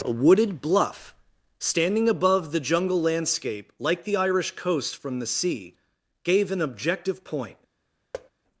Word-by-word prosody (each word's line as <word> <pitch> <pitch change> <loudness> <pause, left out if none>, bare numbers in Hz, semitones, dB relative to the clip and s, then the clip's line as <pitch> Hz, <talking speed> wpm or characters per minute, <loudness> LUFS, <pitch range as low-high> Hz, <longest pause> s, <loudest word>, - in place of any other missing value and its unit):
A - - -2
wooded 175 - +5
bluff 185 +7 0 0.5
standing 200 +7 +2
above 185 -6 +2
the 165 - 0
jungle 170 +5 +1
landscape, 165 -10 -1
like 170 +3 -1
the 205 -1 -1
Irish 185 -2 +1
coast 170 -8 -3
from 130 -3 -6
the 120 - -6
sea, 115 - -2 0.5
gave 190 +2 +2
an 190 -2 -2
objective 175 - -3
point. - - -7
170 Hz, 135 wpm, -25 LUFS, 150-190 Hz, 0.5 s, wooded